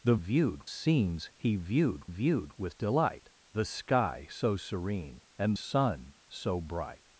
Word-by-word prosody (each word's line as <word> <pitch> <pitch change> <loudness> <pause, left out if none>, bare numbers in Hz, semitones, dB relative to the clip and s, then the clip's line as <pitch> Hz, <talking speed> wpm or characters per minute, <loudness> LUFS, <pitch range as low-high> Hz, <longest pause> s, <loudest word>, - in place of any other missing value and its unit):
The 120 0 +7
viewed 120 - +2
scenes 100 - +1
he 115 -4 +1
viewed 115 - +1
viewed 105 - 0
with - - -6
delight; - - +1 0.2
The 110 +1 +1
sky - - +1
so 100 - 0
serene, 90 -8 -5 0.2
and 105 +1 +3
sun 100 - 0
so 90 - -2
bright! 85 -1 -7
100 Hz, 135 wpm, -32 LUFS, 85-120 Hz, 0.2 s, The